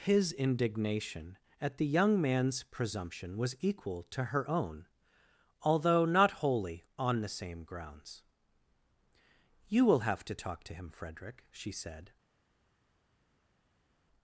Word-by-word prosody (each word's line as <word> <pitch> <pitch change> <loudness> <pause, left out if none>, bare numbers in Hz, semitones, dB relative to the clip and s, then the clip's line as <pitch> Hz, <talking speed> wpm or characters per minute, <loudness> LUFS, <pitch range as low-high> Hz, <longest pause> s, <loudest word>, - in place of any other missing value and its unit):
His 200 -3 +4
indignation 110 - -2 0.2
at 140 -1 -4
the 155 - +1
young 190 +8 +4
man's 130 -3 +1
presumption 100 -5 -7
was 125 +2 -2
equal 140 - -3
to 130 +9 -5
her 140 +2 -2
own: 85 - -3 0.7
although 165 +2 +4
not 190 +4 +7
wholly 105 - -2
on 125 -3 0
the 105 - -5
same 85 -5 -8
grounds. 75 -4 -14 1.4
"You 235 +5 +5
will 205 - +7
have 110 -4 -2
to - - -6
talk - - -9
to - - -13
him, 85 0 -13
Frederick," 80 +1 -14
she - - -9
said. - - -11
125 Hz, 120 wpm, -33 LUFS, -, 1.4 s, not